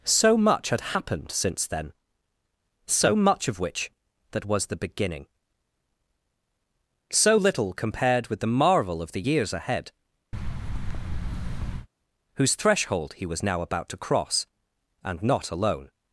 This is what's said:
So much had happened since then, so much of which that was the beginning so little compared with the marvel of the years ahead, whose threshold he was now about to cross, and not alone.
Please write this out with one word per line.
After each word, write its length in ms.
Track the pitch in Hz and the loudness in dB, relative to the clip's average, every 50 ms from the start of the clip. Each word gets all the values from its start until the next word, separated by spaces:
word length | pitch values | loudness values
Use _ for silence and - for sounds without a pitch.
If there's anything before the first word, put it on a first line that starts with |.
| _ | _
So 320 | - - - - 220 226 | 2 2 6 6 6 6
much 340 | 226 208 214 156 - - - | 6 6 4 4 2 0 -2
had 260 | 120 113 - - - | -2 -2 -2 -4 -4
happened 360 | 190 - - - 78 - - | -4 -2 -2 -4 -4 -4 -6
since 380 | - - - 95 82 - - | -6 -2 -2 -2 -2 -2 -6
then, 240 | - 85 78 78 73 _ _ _ _ _ _ _ _ _ _ _ _ _ _ _ _ _ _ _ | -4 -4 -6 -6 -8 _ _ _ _ _ _ _ _ _ _ _ _ _ _ _ _ _ _ _
so 300 | - - - - 196 214 | -2 0 2 4 4 4
much 320 | 214 196 196 180 - - | 6 4 4 4 2 -2
of 120 | - 104 90 | -4 -2 -2
which 320 | 90 82 - - - - _ _ _ _ _ _ _ _ | -4 -4 -4 -6 -10 -10 _ _ _ _ _ _ _ _
that 140 | - 110 - | -6 -6 -2
was 220 | 101 104 101 - | 0 0 0 0
the 80 | _ 101 | _ -6
beginning 500 | 85 - 95 _ - 107 90 82 71 69 _ _ _ _ _ _ _ _ _ _ _ _ _ _ _ _ _ _ _ _ _ _ _ _ _ _ _ _ _ _ _ _ _ _ _ _ _ | -6 -6 -8 _ -4 -4 -4 -4 -8 -12 _ _ _ _ _ _ _ _ _ _ _ _ _ _ _ _ _ _ _ _ _ _ _ _ _ _ _ _ _ _ _ _ _ _ _ _ _
so 240 | - - - 214 220 | 0 2 4 6 6
little 380 | 214 185 196 185 - 110 92 | 6 4 4 2 2 -2 -2
compared 560 | 90 - - 113 - - 135 127 123 123 117 | -2 -4 -4 -4 -2 2 2 4 4 2 0
with 140 | - 113 - | -2 -4 -2
the 60 | - | 0
marvel 540 | 113 120 131 151 175 190 165 113 90 85 82 | 0 2 4 4 6 4 4 2 0 -4 -4
of 120 | 85 - - | -6 -6 -6
the 80 | 98 | -2
years 340 | 87 131 156 151 110 87 - | 0 0 0 0 0 -2 -4
ahead, 380 | 85 - - 123 87 - - _ _ _ _ _ _ _ _ - - - - - - - - - - - - - - - - - - - - - - - - - - - - - - - _ _ _ _ _ _ _ _ _ _ - | -6 -4 -4 -4 -4 -4 -8 _ _ _ _ _ _ _ _ -10 -6 -6 -4 -6 -4 -6 -4 -4 -4 -4 -4 -4 -4 -4 -4 -4 -4 -4 -4 -4 -4 -4 -4 -4 -4 -4 -4 -6 -6 -10 _ _ _ _ _ _ _ _ _ _ 0
whose 180 | 135 127 - | 2 2 2
threshold 580 | - - 208 208 - - - 104 87 76 69 - - | 2 2 2 2 2 0 0 -2 -2 -2 -6 -8 -8
he 80 | 98 | -6
was 140 | 82 82 82 | -6 -4 -2
now 220 | - 101 90 87 | 0 0 0 0
about 260 | 85 - 92 87 - - | -2 -2 -4 -6 -4 -8
to 80 | - | -12
cross, 520 | - - - 147 110 80 - - - - _ _ _ _ _ _ _ _ _ _ _ - | -12 -4 0 0 0 0 -2 -4 -6 -6 _ _ _ _ _ _ _ _ _ _ _ -8
and 180 | 95 90 87 | -6 -6 -2
not 300 | 101 120 139 104 - - | 0 0 0 0 0 -6
alone. 380 | - 85 104 104 85 67 69 67 _ _ _ _ | -4 0 0 0 0 -2 -8 -16 _ _ _ _